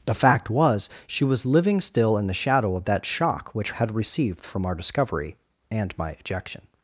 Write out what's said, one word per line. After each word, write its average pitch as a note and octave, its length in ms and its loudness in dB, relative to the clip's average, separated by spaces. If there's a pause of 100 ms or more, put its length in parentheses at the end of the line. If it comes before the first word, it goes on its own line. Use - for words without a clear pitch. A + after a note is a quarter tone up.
The - 100 0
fact C3 340 4
was, A#2 400 2 (160)
she - 180 -2
was C3+ 220 0
living F3 340 4
still A2+ 380 2
in G#2 100 0
the F#2+ 60 -2
shadow A#2 420 2
of F#2 100 -4
that G2+ 200 0
shock - 480 -4
which G#2+ 180 -4
had A2+ 220 -2
received A2 500 -2
from F#2+ 200 -4
our F#2 100 -2
discovery E2 640 -4 (340)
and G#2+ 280 -4
my D#2+ 140 -4
ejection. - 500 -8 (220)